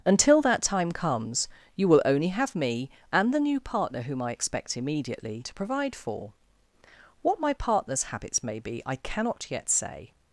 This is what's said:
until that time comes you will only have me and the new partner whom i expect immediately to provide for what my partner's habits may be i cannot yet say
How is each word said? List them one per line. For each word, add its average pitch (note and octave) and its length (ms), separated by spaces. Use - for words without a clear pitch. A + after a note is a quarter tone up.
until D4 380
that B3+ 220
time F3 280
comes B2+ 560
you F#3+ 120
will D#3+ 180
only C#3+ 240
have A#3 260
me B2+ 340
and G3 180
the D4+ 80
new C#4+ 200
partner E3 420
whom C3 180
i A#2+ 120
expect - 440
immediately B2 680
to - 120
provide C4 420
for - 360
what F4+ 200
my D4 120
partner's - 500
habits - 400
may A2+ 180
be A#2 240
i C3 100
cannot - 560
yet - 180
say - 440